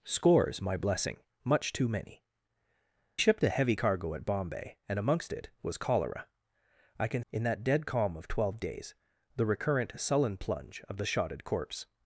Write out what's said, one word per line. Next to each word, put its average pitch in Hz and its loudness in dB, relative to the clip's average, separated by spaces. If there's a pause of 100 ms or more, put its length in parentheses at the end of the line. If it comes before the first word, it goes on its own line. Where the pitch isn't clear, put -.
'Scores, - 4
my 95 0
blessing; 92 0 (260)
much 143 2
too 127 0
many. - -6 (960)
Shipped - 4
a - 4
heavy 127 2
cargo 92 0
at - -6
Bombay, 98 -2 (120)
and 101 -2
amongst 135 0
it - -8 (140)
was 87 -4
cholera. - 0 (720)
I 113 -2
can 123 -2
in 110 -2
that 110 -2
dead 143 2
calm 104 0
of 82 -12
twelve 104 0
days, - -8 (420)
the 117 2
recurrent, 123 0
sullen 131 0
plunge 71 -6
of 98 -6
the 98 -2
shotted 78 -2
corpse.' - -4 (180)